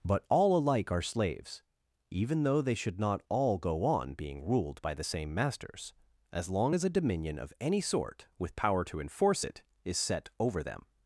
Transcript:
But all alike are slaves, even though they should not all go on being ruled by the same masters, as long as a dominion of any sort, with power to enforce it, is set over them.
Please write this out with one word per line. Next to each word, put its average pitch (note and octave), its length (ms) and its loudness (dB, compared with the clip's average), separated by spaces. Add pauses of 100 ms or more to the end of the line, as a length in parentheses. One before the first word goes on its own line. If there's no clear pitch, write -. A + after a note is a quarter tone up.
But G2 260 2
all F#3 280 6
alike C#3 340 2
are F2+ 100 2
slaves, - 600 -2 (460)
even C3+ 340 0
though C#3+ 180 4
they C3 140 2
should G2 240 -4
not G#2 300 0
all B2 280 2
go F2 260 0
on D#2+ 300 0
being C#2+ 320 -8
ruled F2 360 0
by D2+ 120 -2
the D2+ 100 -6
same D#2 300 -4
masters, - 600 -4 (380)
as F2 180 -4
long A#2 260 2
as F3 100 0
a F#3+ 60 0
dominion F2+ 480 0
of B1+ 220 -10
any F#3+ 200 2
sort, - 460 -4 (120)
with F2 180 -4
power F#2+ 300 2
to D#2 140 -8
enforce G3 460 0
it, - 180 -10 (220)
is F2+ 140 -4
set - 320 -2 (100)
over G#2+ 220 0
them. G1+ 240 -10 (200)